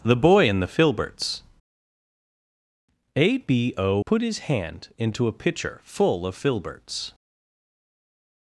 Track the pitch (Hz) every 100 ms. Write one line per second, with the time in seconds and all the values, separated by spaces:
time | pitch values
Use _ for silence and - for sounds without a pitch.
0 | 113 123 156 202 143 98 92 - 160 110
1 | 80 - - - - _ _ _ _ _
2 | _ _ _ _ _ _ _ _ _ _
3 | _ 131 175 254 - 123 120 - 95 98
4 | - 220 233 208 - 127 80 85 - -
5 | 113 110 120 107 175 165 - - - -
6 | 196 92 92 - 143 117 82 - - -
7 | - _ _ _ _ _ _ _ _ _
8 | _ _ _ _ _